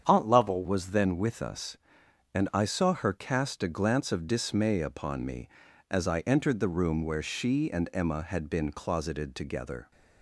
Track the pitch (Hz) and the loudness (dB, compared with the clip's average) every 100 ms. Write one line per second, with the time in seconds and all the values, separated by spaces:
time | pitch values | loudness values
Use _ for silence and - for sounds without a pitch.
0 | - 190 107 123 104 92 90 98 90 104 | 6 4 8 6 6 0 0 -2 2 2
1 | 95 87 107 - 58 50 - - _ - | 4 2 -2 -2 -8 -6 -12 -14 _ -20
2 | _ _ _ 95 98 98 107 - 185 185 | _ _ _ -2 0 2 0 2 2 2
3 | 107 92 - 131 139 - 95 80 104 123 | 0 -2 -4 -2 -2 -4 -6 0 2 2
4 | - 95 80 113 - 104 107 98 71 65 | 0 -4 0 -2 0 0 2 2 -2 -4
5 | 78 67 64 62 58 - - - _ 95 | -6 -4 -6 -8 -12 -20 -20 -20 _ 0
6 | 87 82 95 143 156 110 101 82 85 80 | 0 0 2 2 2 0 0 2 2 2
7 | 80 78 73 - 120 139 156 87 85 95 | 0 -4 -4 -4 -2 0 -2 -2 -2 0
8 | 87 78 82 90 76 87 76 - - 85 | -2 -2 -4 -6 -2 -2 -2 -4 -4 -2
9 | 78 76 73 - 73 71 64 64 - _ | -2 -6 -8 -8 -8 -8 -8 -12 -14 _
10 | _ _ | _ _